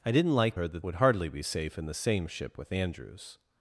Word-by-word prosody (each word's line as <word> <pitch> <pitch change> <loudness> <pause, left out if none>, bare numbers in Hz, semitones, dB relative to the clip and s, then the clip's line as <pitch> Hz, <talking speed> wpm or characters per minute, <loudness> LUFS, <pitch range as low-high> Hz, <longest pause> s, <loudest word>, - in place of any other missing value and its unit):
I 115 - 0
didn't 155 +3 +5
like 115 -4 +3
her 85 -2 -2
that 85 0 -9
would 90 -1 -5
hardly 95 -6 +4
be 70 +1 -9
safe 80 +2 -4
in 80 - -6
the 75 - -7
same 105 -8 0
ship - - -9
with - - -12
Andrews. 95 -3 -5
90 Hz, 250 wpm, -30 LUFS, 80-115 Hz, -, didn't